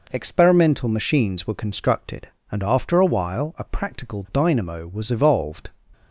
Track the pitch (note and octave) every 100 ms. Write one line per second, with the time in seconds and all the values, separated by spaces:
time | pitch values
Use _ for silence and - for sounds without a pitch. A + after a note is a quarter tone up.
0 | - B2 - - F3 F3 E3 C#3+ A#2+ A2
1 | - D3 G#2 F#2 - - G#2+ - - A2+
2 | - - - _ _ A2 G2 B2+ - F3
3 | F#3 A2 F2 F#2+ D3 - - - G3+ -
4 | A#2+ G#2 F#2+ C3+ E3 C3+ F2 E2 E2+ G2
5 | A2 A#2 D3 A2 D2+ D#2 - _ _ -
6 | _